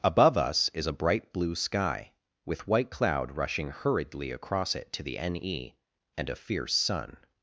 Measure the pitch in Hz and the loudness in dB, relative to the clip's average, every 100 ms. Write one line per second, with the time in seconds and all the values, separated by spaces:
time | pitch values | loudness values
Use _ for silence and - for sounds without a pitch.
0 | 95 82 147 110 64 - - 82 78 71 | 4 8 8 6 2 0 0 0 -2 0
1 | 82 98 - 92 85 85 - 101 92 55 | 2 2 -2 -2 0 0 -2 0 0 -4
2 | - _ _ _ - - - 110 131 - | -10 _ _ _ -6 -6 2 0 0 0
3 | 110 71 64 71 71 - 73 - 139 107 | 2 2 -2 -2 -2 -2 -4 -2 0 0
4 | 71 71 69 64 - 98 92 - - - | -2 -6 -6 -6 -2 -2 0 -4 -6 -8
5 | 71 55 85 87 95 78 60 _ _ _ | -6 -4 -4 -4 -4 -6 -8 _ _ _
6 | _ - 71 65 - 92 62 - - 90 | _ -6 -6 -6 -4 -4 -2 -2 0 -2
7 | 55 - _ _ | -6 -14 _ _